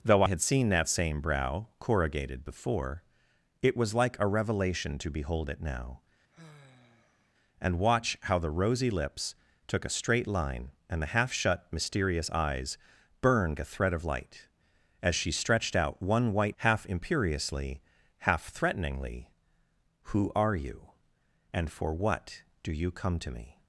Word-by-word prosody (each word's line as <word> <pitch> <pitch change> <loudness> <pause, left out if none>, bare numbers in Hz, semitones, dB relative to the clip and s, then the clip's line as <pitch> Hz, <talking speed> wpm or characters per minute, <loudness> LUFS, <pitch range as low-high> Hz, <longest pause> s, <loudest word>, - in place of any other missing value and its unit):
Though 105 -3 +8
had 95 -3 0
seen 135 -5 +4
that 85 -4 +4
same 80 -4 +1
brow 75 - -1
corrugated 75 - 0
before, 70 +7 -4 0.6
it 130 -1 +4
was 115 -3 +1
like 120 +1 +2
a 105 - +3
revelation 100 -7 0
to 85 - -5
behold 80 0 -4
it - - -9
now, 65 -5 -8 1.6
and 90 -2 0
watch 115 +2 +4
how 90 -3 +2
the 85 -3 -3
rosy 120 +9 +2
lips 70 -10 -3 0.3
took - - -2
a - - -5
straight 120 -1 +2
line 70 -11 -3 0.2
and 80 -2 -3
the 80 0 -4
half 120 +2 +3
shut, 90 -1 +1
mysterious 85 0 0
eyes 70 -5 -2 0.4
burned 110 - +4
a - - -4
thread 95 -1 0
of 85 - -3
light, - - -6 0.5
as - - +3
she - - +1
stretched - - +2
out - - +1
one 110 +4 +3
white 105 0 +1
half 110 -2 +3
imperiously, 75 -7 -2 0.4
half - - +1
threateningly: 65 -3 -3 0.8
"Who 100 -2 +2
are 105 -1 +3
you, 70 -4 -10 0.6
and 85 -3 -2
for 80 - -3
what 105 +7 -2 0.2
do 85 - -4
you 85 +4 -2
come 90 -1 -2
to 85 - -8
me? - - -14
90 Hz, 150 wpm, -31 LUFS, 75-105 Hz, 1.6 s, Though